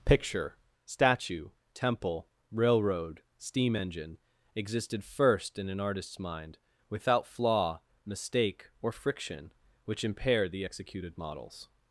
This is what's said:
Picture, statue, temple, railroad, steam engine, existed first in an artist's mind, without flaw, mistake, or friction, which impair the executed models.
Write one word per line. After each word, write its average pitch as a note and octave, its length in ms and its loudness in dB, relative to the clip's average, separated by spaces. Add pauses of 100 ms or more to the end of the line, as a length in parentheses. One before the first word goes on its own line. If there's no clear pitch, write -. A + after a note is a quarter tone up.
Picture, G2+ 520 4 (280)
statue, B2 640 2 (240)
temple, G2 540 -2 (240)
railroad, G#2 680 2 (160)
steam B2+ 380 0
engine, E2+ 420 -6 (380)
existed A2 500 -4
first B2 540 2
in G2 100 -4
an F#2+ 120 -4
artist's G2+ 380 -4
mind, D#2+ 400 -8 (300)
without A#2+ 380 2
flaw, G#2 540 0 (260)
mistake, G#2 640 -2 (100)
or A#2 100 -2
friction, E2 640 -6 (320)
which A2 200 -4
impair A2 440 2
the F#2+ 160 -6
executed F2+ 540 -8
models. D2+ 520 -10 (220)